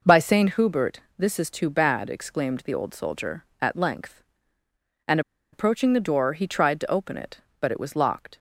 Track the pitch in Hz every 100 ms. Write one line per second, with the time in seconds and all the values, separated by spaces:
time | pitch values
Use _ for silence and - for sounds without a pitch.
0 | - 170 - 208 196 - 226 151 123 -
1 | _ - 196 - 160 - 160 147 156 117
2 | 104 - - - 135 127 - 69 101 -
3 | 78 76 92 82 _ _ 131 - 175 107
4 | - _ _ _ _ _ _ _ _ _
5 | - 156 - _ _ - 214 226 254 247
6 | 180 143 131 156 190 - 151 151 - 190
7 | - - - - _ _ 131 - 139 151
8 | 135 - - -